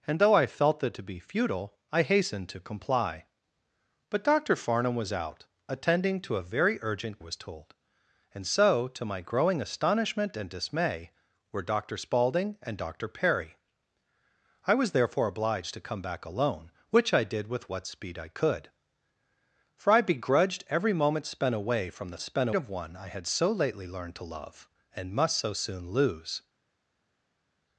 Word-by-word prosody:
And 150 +2 0
though 210 +1 +8
I - - +7
felt 150 0 +2
it 125 - 0
to - - -11
be 95 -2 -10
futile, 185 - -3
I 165 +2 +5
hastened 165 - +2
to 95 - -10
comply. 95 -3 -2 0.8
But 210 0 -1
Doctor 300 +2 +4
Farnham 120 +1 0
was 115 -5 -3
out, - - -6 0.2
attending 175 +8 +1
to 195 - -3
a 95 - -2
very 185 - +2
urgent 110 -1 -5
was 80 -1 -8
told; - - -15 0.6
and 100 -1 -11
so, 130 - +5
to 125 -1 -8
my 100 -3 -5
growing 150 - +2
astonishment 210 - 0
and 100 -5 -7
dismay, 85 +1 -2 0.4
were - - -4
Doctor - - -2
Spaulding 175 +13 +1
and 115 -4 -7
Doctor 80 -2 -6
Perry. - - 0 1.1
I 205 - +6
was 250 -5 +2
therefore 125 -6 +2
obliged 110 -6 -2
to - - -12
come - - -6
back - - -7
alone, 80 +2 -2 0.2
which 230 0 +6
I - - +5
did 105 -3 -5
with 125 +1 -6
what 95 0 -6
speed 90 -4 -10
I 80 - -10
could; 80 - -1 1.1
for 200 - +3
I 225 +2 +9
begrudged 175 - +2
every 170 +9 +2
moment 150 -2 +2
spent 130 -5 -1
away 105 -3 -1
from 95 +2 -10
the 85 - -10
spent 130 -3 -1
of 165 - 0
one 90 -2 -8
I 95 +1 -12
had 95 -1 -10
so 170 - +3
lately 100 - -1
learned 90 -1 -9
to - - -11
love, 80 -2 -12 0.2
and 95 0 -8
must 160 +8 +3
so 105 -2 -1
soon 90 -3 -4
lose. 105 - 0
120 Hz, 170 wpm, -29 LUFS, -, 1.1 s, I